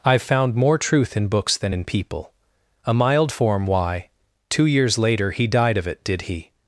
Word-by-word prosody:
"I've 130 -2 +4
found 130 -2 0
more 140 +6 +3
truth 145 -5 0
in 105 -1 -1
books 100 -1 +1
than 100 -2 -4
in 90 -1 -5
people. 100 -1 -6 0.5
A - - 0
mild 135 +5 +2
form 105 -6 -1
why, 90 -2 -2 0.4
two 155 -1 +3
years 135 -7 +2
later 110 -3 +1
he 120 - -1
died 120 -1 +2
of 95 -2 -2
it, 90 - -8
did 95 -3 -3
he?" 90 -4 -10
110 Hz, 200 wpm, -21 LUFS, 95-130 Hz, 0.5 s, I've